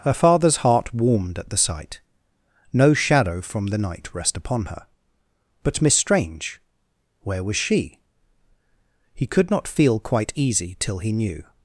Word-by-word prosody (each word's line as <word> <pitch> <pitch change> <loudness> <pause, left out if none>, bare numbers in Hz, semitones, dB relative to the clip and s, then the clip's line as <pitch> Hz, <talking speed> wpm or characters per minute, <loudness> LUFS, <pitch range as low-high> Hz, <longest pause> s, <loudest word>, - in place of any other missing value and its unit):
Her 140 - +2
father's 170 -1 +5
heart 120 -1 +2
warmed 115 -7 0
at - - -11
the 105 - -7
sight. 85 -4 0 0.7
No 135 +4 +6
shadow 130 - +2
from 100 +3 -6
the 105 +2 -3
night 95 -4 -7
rest - - 0
upon - - -5
her. - - -14 0.8
But - - -2
Miss - - +6
Strange! 80 -1 0 0.6
where 95 -2 -6
was 105 +2 -5
she? - - -1 1.1
He 135 - -5
could 190 0 +1
not 200 - -1
feel 135 -9 +2
quite 110 -1 -3
easy 105 - -1
till 100 -4 -3
he 110 +4 -4
knew. 100 -7 -4
110 Hz, 155 wpm, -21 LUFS, 95-135 Hz, 1.1 s, No